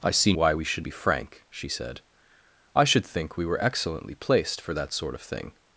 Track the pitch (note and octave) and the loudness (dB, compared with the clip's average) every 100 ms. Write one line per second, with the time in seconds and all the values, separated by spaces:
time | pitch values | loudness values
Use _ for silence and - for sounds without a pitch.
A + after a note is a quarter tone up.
0 | - - - E2+ D#2+ D#2 D#2+ - D2 - | 2 4 4 6 4 2 -2 -6 -6 -2
1 | G2 C#2+ - - _ - - - - A#2 | 0 0 -4 -18 _ -12 -8 -6 -8 -10
2 | _ _ _ _ _ _ _ - C#3+ B2 | _ _ _ _ _ _ _ 4 6 4
3 | - - C#2 - E2 - A#2+ - F2 D#2+ | 2 -6 -4 -4 -2 2 0 0 -4 -4
4 | - - - B2 D2+ - - D#2 C#2 - | -8 -10 2 2 2 -8 -6 -6 -4 -6
5 | D2+ B1+ - - - _ _ | -6 -8 -8 -8 -8 _ _